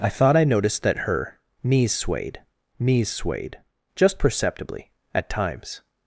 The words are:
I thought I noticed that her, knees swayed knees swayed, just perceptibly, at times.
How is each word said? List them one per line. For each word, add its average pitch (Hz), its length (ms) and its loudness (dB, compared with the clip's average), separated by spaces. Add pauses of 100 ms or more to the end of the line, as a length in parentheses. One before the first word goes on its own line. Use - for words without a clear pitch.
I 107 60 0
thought 135 260 4
I 160 80 6
noticed 104 380 2
that - 240 0
her, 76 320 -4 (260)
knees 127 300 2
swayed - 460 -4 (400)
knees 123 320 2
swayed, - 480 -6 (380)
just 190 240 2
perceptibly, - 720 -2 (240)
at - 120 -2
times. 95 540 -8 (240)